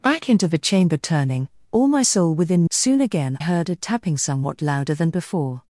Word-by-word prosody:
Back 275 +2 0
into 205 -6 +4
the 165 -1 0
chamber 175 -1 +2
turning, 135 -4 -2 0.2
all 240 +5 +3
my 280 -1 +3
soul 190 -9 +3
within 175 +1 +2
Soon 265 +2 +3
again 155 - -1
heard 170 +4 -2
a 175 - -3
tapping 190 -5 -3
somewhat 140 +2 -3
louder 145 0 -2
than 165 +2 0
before. 150 -8 -5
170 Hz, 185 wpm, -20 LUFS, 145-200 Hz, 0.2 s, into